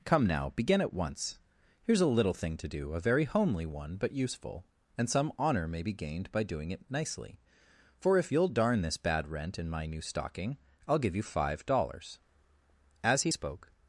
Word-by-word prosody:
Come, 165 -9 +5
now, 75 -7 +1
begin 190 +12 +4
at - - -1
once. - - -4 0.4
Here's 230 -5 +5
a 180 - +7
little 115 - +4
thing 80 -2 -5
to - - -8
do, 75 +1 -7
a 85 - -2
very 125 - +4
homely 150 - +1
one, 75 +3 -9
but - - -1
useful, 125 -9 -4 0.3
and 120 0 0
some 140 +4 +3
honor 130 - +2
may 85 +1 -5
be 105 - -2
gained 85 0 -7
by 110 - +1
doing 85 -4 -6
it 95 - -7
nicely; 145 +4 -4 0.6
for, 190 +1 +5
if 175 - +1
you'll 165 +7 +5
darn 115 - +3
this 80 -1 -1
bad 80 -3 0
rent 80 +5 -7
in 85 -1 -5
my 80 -1 -4
new 80 0 -7
stocking, 115 - -5 0.3
I'll 150 - +5
give 110 - 0
you 105 - +1
five 75 -7 -2
dollars." - - 0 0.9
As 135 +1 +6
he 165 - +1
spoke 160 - -3
100 Hz, 200 wpm, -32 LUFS, -, 0.9 s, a